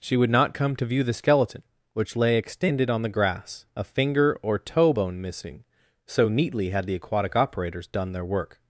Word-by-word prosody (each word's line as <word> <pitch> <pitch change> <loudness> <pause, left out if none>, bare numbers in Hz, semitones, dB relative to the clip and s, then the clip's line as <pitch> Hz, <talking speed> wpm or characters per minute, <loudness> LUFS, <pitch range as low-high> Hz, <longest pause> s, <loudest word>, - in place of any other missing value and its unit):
She 130 - 0
would 125 -1 +3
not 130 +5 +4
come 140 -1 -1
to 125 - -2
view 130 +3 0
the 120 -2 -1
skeleton, 135 -1 +2 0.3
which 110 - -4
lay 115 0 +3
extended 130 +2 -1
on 115 -2 0
the 115 - -2
grass, 100 -4 -2
a - - -4
finger 145 +2 +2
or 105 0 -1
toe 160 +7 +3
bone 95 -9 -2
missing, 90 -1 -11 0.4
so 115 - +2
neatly 115 - 0
had 95 0 -2
the 95 - -3
aquatic 100 +2 -3
operators 90 -9 -1
done 95 -2 -5
their 90 -1 -6
work. 95 -1 -5
115 Hz, 200 wpm, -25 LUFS, 95-135 Hz, 0.4 s, not